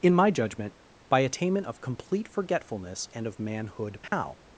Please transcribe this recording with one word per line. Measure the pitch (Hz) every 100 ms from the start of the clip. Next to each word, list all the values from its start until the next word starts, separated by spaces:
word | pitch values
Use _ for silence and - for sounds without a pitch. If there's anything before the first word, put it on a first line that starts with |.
In | 180
my | 180 208
judgment, | 147 110 - 104 - - - -
by | 131
attainment | 135 - 180 196 185
of | -
complete | - 120 - 196 220
forgetfulness | - 180 175 - 107 92 92 - 117
and | 113
of | 101
manhood | 107 110 110 - 107 101
how? | - 190 76 - -